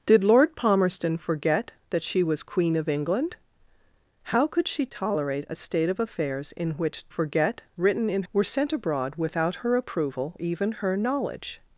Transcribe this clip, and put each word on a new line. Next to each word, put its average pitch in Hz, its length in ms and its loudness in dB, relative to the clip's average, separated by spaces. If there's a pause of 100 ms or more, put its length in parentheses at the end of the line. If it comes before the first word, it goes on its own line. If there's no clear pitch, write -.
Did 214 160 8
Lord 233 320 6
Palmerston 185 600 2
forget 160 560 0 (180)
that 170 120 0
she 185 200 0
was 160 180 0
Queen 170 340 0
of 160 140 0
England? 170 460 -2 (880)
How 277 240 2
could 349 200 -2
she - 180 -2
tolerate 143 640 -2
a - 80 -8
state 165 340 0
of 185 100 -2
affairs 143 540 -4
in 165 180 -2
which 156 380 -4
forget 160 560 -2 (140)
written 202 320 2
in 190 240 0
were 202 100 2
sent 277 300 0
abroad 143 420 -2
without 160 420 0
her 240 180 0
approval 156 640 -2
even 175 360 -2
her 190 240 -2
knowledge? 220 680 -4 (160)